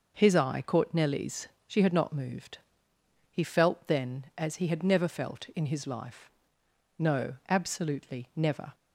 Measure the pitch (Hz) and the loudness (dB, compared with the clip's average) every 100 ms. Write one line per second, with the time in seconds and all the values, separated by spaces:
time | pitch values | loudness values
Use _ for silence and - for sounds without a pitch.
0 | _ - 208 180 131 131 - 170 - 170 | _ 4 6 6 2 -4 2 2 2 0
1 | 151 139 - - - _ _ 220 190 170 | 0 0 -6 -8 -14 _ _ 2 4 2
2 | - 147 123 - - - _ _ _ _ | 0 -4 -8 -10 -14 -20 _ _ _ _
3 | _ _ _ - 160 - 170 - - 147 | _ _ _ -6 0 4 4 2 -2 0
4 | 127 127 131 - 156 - 175 165 185 185 | 0 -8 -12 -8 -6 -4 -2 0 2 2
5 | 175 - 127 - - - 147 147 139 117 | 2 -4 -8 -8 -10 -4 -2 -4 -4 -8
6 | 123 - - _ _ _ _ _ _ - | -8 -16 -20 _ _ _ _ _ _ -2
7 | 160 135 - 131 - 185 - - 160 139 | 0 0 -2 -10 0 0 0 -6 -4 -4
8 | - 127 123 - 156 143 143 - _ | -6 -12 -8 0 0 0 -10 -18 _